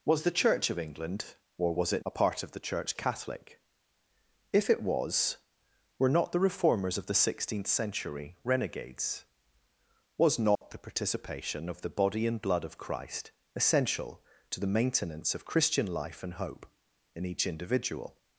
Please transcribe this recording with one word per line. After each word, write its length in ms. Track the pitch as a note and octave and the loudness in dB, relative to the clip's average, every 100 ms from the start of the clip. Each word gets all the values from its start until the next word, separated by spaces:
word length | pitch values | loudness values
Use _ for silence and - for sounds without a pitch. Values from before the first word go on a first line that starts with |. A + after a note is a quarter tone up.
Was 200 | - D#3 | 4 4
the 80 | F3 | 2
Church 400 | - A#3 C3+ - | 4 4 4 0
of 80 | F2 | -2
England, 560 | D#2+ D2 E2 G2 - - _ - | -4 -4 -4 -4 -6 -14 _ 0
or 160 | F2 | 2
was 180 | E2+ E2+ | 2 2
it 140 | G2+ | 0
a 60 | F#2+ | -2
part 320 | - G2 - | 2 2 2
of 80 | E2 | -8
the 80 | F#2 | -8
Church 380 | - F2 D#2+ - | -4 -4 -2 -2
Catholic? 640 | B2+ A#2 - A#1+ - - _ _ _ _ _ _ _ _ _ | -2 -2 -8 -10 -10 -20 _ _ _ _ _ _ _ _ _
If 180 | G3+ G#3 | 2 4
it 140 | - | 2
was, 540 | G2+ C#2 C#2 - - - _ _ _ _ _ _ | 4 0 0 0 0 -4 _ _ _ _ _ _
were 100 | C3 | 4
not 240 | D3+ - | 4 2
the 80 | F3 | 2
Reformers 560 | F#3+ - E3 A2 F#2 G2 | 2 4 4 4 2 -2
of 100 | - | 0
the 80 | |
sixteenth 540 | G2+ - - - G#2+ G2 | 2 2 0 -4 -4 -2
century 640 | - G#2+ F#2+ E2 D2 D2 - | 0 0 -4 -4 -6 -8 -8
renegades? 840 | A#2+ B2+ F#2+ D2+ B1 B1+ - - _ _ _ _ _ _ _ _ _ - | 0 2 0 -4 -10 -6 -6 -6 _ _ _ _ _ _ _ _ _ 2
Was 200 | D#3 - | 2 4
not 340 | A2 G#2 - | 2 2 0
the 80 | - | -14
participation 880 | - - G#2+ - - C#2+ - D2+ E2+ | -8 -4 -2 -4 -6 -8 -6 -6 -6
of 120 | E2+ | -4
the 80 | F2+ | -4
Body 380 | F2 G2 A2 A2+ | 2 2 2 0
and 140 | A2+ | 0
Blood 240 | G2 F2 | 0 0
of 120 | D#2+ - | -2 -10
Christ 540 | - C2 B1+ - - _ _ | -6 -6 -6 -10 -12 _ _
essential 680 | - - D3+ B2+ - B1 - _ _ _ | -2 2 2 2 -2 -6 -10 _ _ _
to 80 | - | -4
the 160 | F#2+ | 0
maintenance 580 | G#2+ B2+ - F2 D#2 D#2 | 2 2 0 -2 -4 -4
of 120 | - | -6
Christian 420 | - D#3+ - - G2+ | 0 2 2 2 0
life 380 | E2 D2 - | -2 -4 -6
and 80 | F2+ | -8
hope 340 | F2 F2 - - _ _ _ _ | -4 -6 -6 -16 _ _ _ _
in 100 | E2 | -6
each 220 | F2+ F2 F#2+ | -4 -2 -2
individual? 720 | D#2+ F2 B2 - D2 - _ _ | -4 -2 0 0 -6 -8 _ _